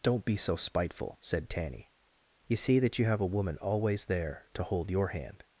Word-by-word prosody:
"Don't 120 -4 +2
be 110 - +2
so 100 - +2
spiteful," - - -2
said - - -1
Tanny. 80 -8 -6 0.6
"YOU 115 - +2
see 130 +4 +6
that 125 -2 +2
you 120 - +4
have 110 -2 +2
a 95 0 0
woman 95 -7 -1
always 105 0 0
there, 85 -6 -3
to - - -2
hold 90 +2 -2
YOUR 95 0 +1
hand." - - -9
100 Hz, 205 wpm, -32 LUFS, 90-110 Hz, 0.6 s, see